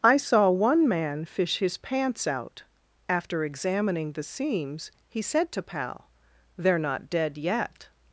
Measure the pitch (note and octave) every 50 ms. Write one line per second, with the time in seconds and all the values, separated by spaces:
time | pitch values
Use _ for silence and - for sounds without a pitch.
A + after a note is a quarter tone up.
0 | - A3+ C4 C#4+ - - B3 G#3+ G#3 F#3 F#3 F#3 G#3 A#3 D4+ E4 D#4+ B3+ F#3+ E3
1 | E3 D3 C#3+ D3+ D#3+ - - - F3 E3 - - G3 F3+ - - - - C4 C4
2 | C4+ C4 B3 - - E3+ C#3 B2+ A2+ - _ - - _ _ _ _ _ _ _
3 | _ - F3+ F3 - _ F3+ D#3+ D#3 D3 C#3+ C#3 - F#3 F#3 G3+ G#3 G3+ F3 E3
4 | D#3 D3+ D3 D#3 D3 - - - C4 D#4 B3+ F3 D3 C3+ D3 D#3+ - - _ _
5 | _ _ _ A3 G#3+ - - D4+ E4+ E4 - G3+ E3+ - F#3 D#3 C3 B2 - -
6 | - _ _ _ _ _ _ _ _ _ _ - E3 F#3 F3+ E3 D#3 D3 C3+ -
7 | - - - E3 D#3+ D#3 C#3+ D3+ D3 E3+ G#3 A#3+ F#3+ - - _ - - _ _
8 | _ _